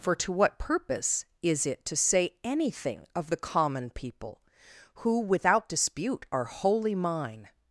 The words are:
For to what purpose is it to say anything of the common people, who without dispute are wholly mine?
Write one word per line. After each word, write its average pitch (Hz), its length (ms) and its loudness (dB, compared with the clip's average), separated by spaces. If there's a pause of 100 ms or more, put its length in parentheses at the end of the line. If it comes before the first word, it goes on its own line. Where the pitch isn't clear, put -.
For 180 140 2
to - 160 -4
what 185 260 2
purpose - 680 -2 (180)
is 160 240 2
it - 180 -6
to - 100 -6
say - 480 2
anything 247 600 -2 (100)
of 160 160 -2
the 165 60 2
common 139 540 0
people, - 520 -12 (640)
who 226 160 2
without 196 500 4
dispute 175 640 -4
are 123 140 0
wholly 214 480 0
mine? 156 560 -4 (220)